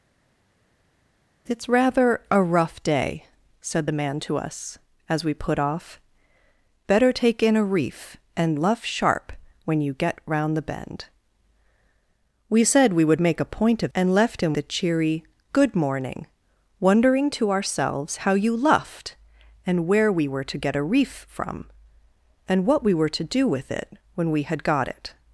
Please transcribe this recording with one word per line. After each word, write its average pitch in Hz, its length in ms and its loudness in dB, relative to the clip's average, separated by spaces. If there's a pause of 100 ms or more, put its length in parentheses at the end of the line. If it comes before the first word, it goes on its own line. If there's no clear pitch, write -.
(1500)
"It's 233 200 -6
rather 247 600 4
a 196 140 4
rough 170 400 0
day," 147 440 -2 (340)
said 156 260 -4
the 151 140 -2
man 147 220 -4
to 151 180 -4
us, - 400 -10 (300)
as 160 160 -2
we 151 100 -2
put - 240 -4
off: 147 420 -6 (880)
"better 247 260 4
take 233 300 0
in 220 120 4
a 220 100 2
reef 190 520 -4 (180)
and 165 240 0
luff 196 240 0
sharp - 520 -2 (320)
when 156 160 0
you 143 100 -2
get 170 340 -4
round 156 300 -2
the 151 120 -6
bend." - 380 -12 (1400)
We 226 160 4
said 240 300 4
we 165 100 4
would 156 160 4
make 170 200 2
a - 140 -4
point 226 280 0
of 156 120 -4
and 185 200 2
left 220 280 2
him 160 140 0
a 147 60 -2
cheery 160 600 -2 (280)
"Good 269 240 2
morning," 135 500 -4 (540)
wondering 262 520 4
to 208 180 -2
ourselves 151 680 -4
how 196 140 0
you 214 240 0
"luffed," - 600 0 (500)
and 175 200 0
where 214 240 2
we 160 200 0
were 135 140 -6
to - 140 -10
get 139 200 -2
a 143 60 -2
"reef" 240 440 -2
from, - 420 -10 (800)
and 190 180 2
what 277 180 2
we 208 100 2
were 156 160 0
to - 140 -6
do 262 240 0
with 131 220 -4
it - 280 -10 (160)
when 165 180 -2
we 151 120 0
had 147 200 -6
got 143 240 0
it. - 240 -14 (220)